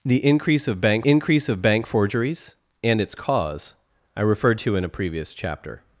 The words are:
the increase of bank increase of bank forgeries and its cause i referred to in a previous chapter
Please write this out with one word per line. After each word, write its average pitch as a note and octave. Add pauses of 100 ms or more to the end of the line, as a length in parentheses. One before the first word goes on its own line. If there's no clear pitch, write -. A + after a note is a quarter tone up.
the C3
increase D3
of G2
bank G#2+
increase D3
of G2
bank A2
forgeries A#2 (260)
and A2+
its F#2+
cause D#2+ (400)
i G#2
referred G#2+
to G#2+
in F2+
a E2+
previous D#2+
chapter D2 (160)